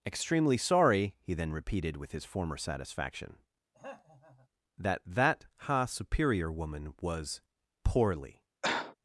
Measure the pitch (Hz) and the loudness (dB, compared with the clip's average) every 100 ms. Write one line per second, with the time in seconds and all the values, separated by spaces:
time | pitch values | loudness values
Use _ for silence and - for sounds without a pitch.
0 | - - - 165 156 123 - 180 156 98 | -8 -6 0 4 4 4 4 6 8 6
1 | 101 _ - 82 82 78 - 101 82 73 | 2 _ -4 -2 -2 -4 -2 -2 -2 -6
2 | 71 78 - 98 82 71 - 69 65 - | -8 -8 -6 -4 -4 -4 -6 -6 -8 -6
3 | 67 - - - _ _ _ _ 269 247 | -6 -8 -14 -16 _ _ _ _ -16 -16
4 | _ 147 160 135 _ _ _ - 95 92 | _ -20 -20 -20 _ _ _ -6 -4 -4
5 | - 92 139 - - _ - 139 123 - | -4 0 2 0 -10 _ -4 -2 -2 -6
6 | - - 151 101 80 80 80 73 76 - | -2 0 2 0 -2 -4 -6 -6 -10 -6
7 | 87 82 73 - _ _ _ _ - 131 | -4 -4 -6 -12 _ _ _ _ 2 4
8 | 107 78 67 - _ _ - - - - | 4 2 -8 -16 _ _ -2 -2 -6 -14